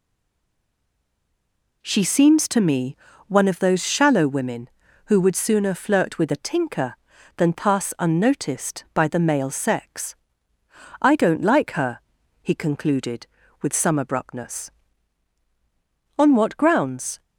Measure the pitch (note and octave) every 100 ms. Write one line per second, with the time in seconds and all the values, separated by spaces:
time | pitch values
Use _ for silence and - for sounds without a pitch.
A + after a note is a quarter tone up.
0 | _ _ _ _ _ _ _ _ _ _
1 | _ _ _ _ _ _ _ _ - G#3+
2 | F#3 - C#4+ D#4 - A#3+ F3+ C3+ B2+ -
3 | - - _ G3 G3 F3+ F#3+ F#3 - -
4 | C#4+ A3+ D3 C#3 B2+ A#2+ A#2+ _ _ _
5 | _ G3+ F#3+ F3 - G#3+ G3+ F3+ - G3
6 | - - D#3+ C#3+ - F4 E4 - B2+ -
7 | _ _ - - E3+ E3+ G#3 G3 - -
8 | E3+ E3 A#3 C#4 - B2+ - - _ -
9 | D#3 F3 E3 C#3+ C3+ - - F#3 _ -
10 | - - _ _ _ _ _ - - -
11 | B3+ D4 G3 D#3+ F3+ C#4+ - - B2+ A#2
12 | _ _ _ _ - E3+ D#3+ C#3+ D#3 C3+
13 | B2 A#2+ - _ _ _ D3+ - F3+ D3+
14 | C3 B2+ - B2+ A#2 - - _ _ _
15 | _ _ _ _ _ _ _ _ _ _
16 | _ - D4+ B3 A3 - D#4 D#4 C3+ B2+
17 | - - _